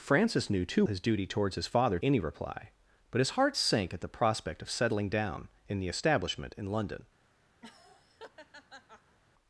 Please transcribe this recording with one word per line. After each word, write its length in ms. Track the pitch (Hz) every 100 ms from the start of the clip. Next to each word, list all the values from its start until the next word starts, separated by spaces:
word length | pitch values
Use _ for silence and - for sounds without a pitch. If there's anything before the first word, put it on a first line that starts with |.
Francis 480 | - 143 226 147 -
knew 160 | 101
too 180 | 90 -
his 180 | 202 95
duty 260 | 120 104 92
towards 300 | - 101 98
his 100 | -
father 320 | 120 123 87
any 160 | 127 139
reply, 500 | 73 - - - - _ _ _ _
but 100 | 117
his 120 | 131
heart 260 | - 277
sank 380 | 269 - 127 87
at 80 | 85
the 80 | 87
prospect 520 | - 110 110 - 78
of 80 | -
settling 380 | - 117 104 101
down 400 | 107 107 73 - _ -
in 100 | 101
the 80 | 92
establishment 680 | - 160 139 87 - 64 -
in 100 | 98
London. 380 | 107 98 - - _ _ _ _ _ 220 - 370 370 _ _ 440 - 294 294 _ 269 _ 220 _ _ _ _